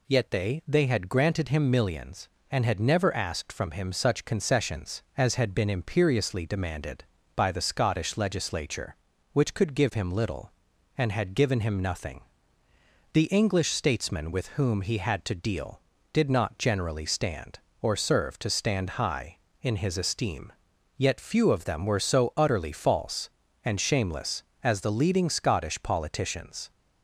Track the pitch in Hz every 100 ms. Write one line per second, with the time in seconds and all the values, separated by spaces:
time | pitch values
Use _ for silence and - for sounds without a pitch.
0 | - 131 - 101 98 151 - 147 135 120
1 | 90 127 151 160 143 151 139 123 101 76
2 | 62 - - _ _ 135 120 98 113 170
3 | 180 127 92 82 - - 87 82 92 95
4 | 123 - - 107 - 127 - 76 - -
5 | _ - 127 - 113 95 104 95 - 175
6 | 175 117 - 92 82 101 87 78 73 62
7 | - _ _ - 98 87 - - 110 87
8 | 82 - 101 98 - 87 76 - - -
9 | _ _ _ 143 151 - 180 135 135 113
10 | 90 95 110 67 - _ _ _ _ -
11 | 117 104 95 95 139 127 110 98 92 87
12 | 76 67 _ _ _ _ _ _ _ _
13 | _ 156 160 196 220 180 151 - 156 113
14 | - 87 78 92 - - 131 104 90 110
15 | 117 101 - 92 117 87 - - _ _
16 | _ 156 143 131 110 - 127 98 85 78
17 | 78 - 98 73 - - _ _ 117 101
18 | - 135 73 - 104 - 117 95 95 -
19 | 104 69 69 - _ _ 135 104 101 87
20 | 87 - 113 69 - _ _ _ _ -
21 | 131 127 - 226 214 98 - 78 101 101
22 | - 135 120 - 156 110 80 - 147 90
23 | - - - _ _ _ 123 101 - 143
24 | 98 78 - - _ _ 123 101 110 107
25 | 165 185 175 - 143 98 80 - - 90
26 | 78 - - 87 - - - _ _ _